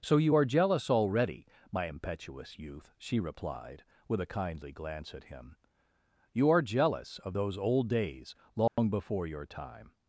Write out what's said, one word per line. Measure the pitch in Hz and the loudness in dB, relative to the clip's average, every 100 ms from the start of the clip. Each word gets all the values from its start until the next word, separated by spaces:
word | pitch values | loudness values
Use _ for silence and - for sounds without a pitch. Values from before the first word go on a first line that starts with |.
So | - 151 | 6 6
you | 156 | 8
are | 151 | 6
jealous | 135 143 196 170 - | 6 4 4 2 4
already, | 120 104 107 123 65 - _ _ | 4 4 2 0 -4 -16 _ _
my | 92 | -4
Impetuous | 87 73 87 82 - 67 65 - | -4 -6 -6 -8 -10 -14 -14 -12
youth,' | 76 71 - _ | -12 -12 -16 _
she | - 117 | -2 -2
replied, | 85 - 82 62 58 - _ _ _ | -2 -6 -8 -8 -12 -16 _ _ _
with | 110 | -4
a | 90 | -2
kindly | 107 90 80 71 | -4 -4 -6 -10
glance | 76 78 78 76 | -10 -8 -8 -10
at | 67 | -16
him.' | - 67 62 - _ _ _ _ _ _ _ | -14 -16 -16 -20 _ _ _ _ _ _ _
You | 110 143 | 2 4
are | 170 | 4
jealous | 113 117 156 78 - - | 2 2 2 0 -8 -10
of | 98 | -4
those | 95 101 98 | -2 -2 0
old | 101 131 117 | 2 2 2
days | 117 95 65 62 - _ - | 0 0 -6 -16 -20 _ 0
long | 113 - 110 | 0 2 0
before | 101 - 98 | 0 -2 -4
your | 85 76 | -4 -6
time. | 73 - 71 117 113 _ | -10 -12 -12 -14 -20 _